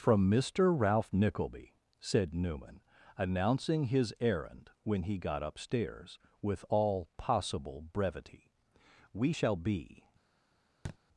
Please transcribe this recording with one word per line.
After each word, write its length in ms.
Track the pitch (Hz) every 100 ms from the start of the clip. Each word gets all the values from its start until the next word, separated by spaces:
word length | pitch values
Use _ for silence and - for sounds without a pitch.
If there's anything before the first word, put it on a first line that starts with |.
'From 260 | - 104 95
Mister 440 | 110 - - 185
Ralph 400 | 160 101 110 -
Nickleby,' 640 | 92 104 - 76 - - _ _ _
said 340 | - 117 87
Newman, 480 | 85 90 76 - - _ _ - -
announcing 640 | 92 92 98 135 - 160
his 320 | 131 135 117 -
errand, 520 | 120 90 62 - - _
when 220 | - 101
he 160 | 85 98
got 240 | 87 73
upstairs, 760 | 73 - - 123 82 57 - - _ _
with 240 | 101 95 -
all 400 | 107 107 95 85 -
possible 640 | - 113 - 85 71 69 80
brevity. 640 | 104 95 73 - - _ _ _ _ _ - -
'We 200 | 95 139
shall 260 | 165 123
be 540 | 95 87 98 64 - _ _ _ _ _ _ _ _ - - _